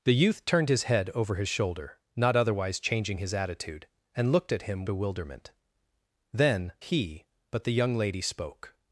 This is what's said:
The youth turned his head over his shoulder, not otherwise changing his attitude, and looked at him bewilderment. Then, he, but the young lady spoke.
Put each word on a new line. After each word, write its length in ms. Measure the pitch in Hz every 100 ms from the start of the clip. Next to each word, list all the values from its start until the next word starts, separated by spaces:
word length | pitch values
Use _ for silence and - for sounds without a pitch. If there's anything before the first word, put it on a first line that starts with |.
The 120 | -
youth 300 | 123 196 -
turned 240 | - 175 147
his 140 | 127
head 280 | - 113 95
over 240 | 120 104
his 140 | 95 101
shoulder, 480 | - 98 82 73 - _
not 200 | - 123
otherwise 440 | 120 113 101 95 95
changing 400 | - 113 101 95
his 160 | 92
attitude, 500 | 98 92 87 - 78 - _ _
and 160 | - 120
looked 200 | 170 -
at 120 | 107
him 240 | - 95
bewilderment. 680 | 95 95 101 92 78 65 - _ _ _ _ _ _ _ _
Then, 400 | 110 147 101 90 -
he, 440 | - 165 90 78 _ _ _
but 140 | 117
the 100 | -
young 220 | 117 123 117
lady 260 | 104 92
spoke. 560 | - - 78 - - _ _